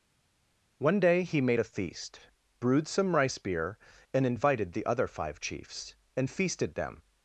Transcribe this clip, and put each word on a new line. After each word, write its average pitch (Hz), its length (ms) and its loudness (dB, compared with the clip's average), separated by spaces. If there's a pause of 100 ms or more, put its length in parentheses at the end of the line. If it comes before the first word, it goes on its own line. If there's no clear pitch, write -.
(800)
One 170 200 4
day 180 220 4
he 160 180 0
made 120 180 4
a 120 60 2
feast, - 640 -8 (320)
brewed 135 260 4
some 190 300 0
rice 135 240 2
beer, 90 400 -4 (340)
and 131 140 2
invited 117 460 0
the 110 120 -4
other 117 220 0
five 78 340 -8
chiefs, - 560 -12 (220)
and 131 120 -2
feasted - 440 -2
them. 67 280 -6 (220)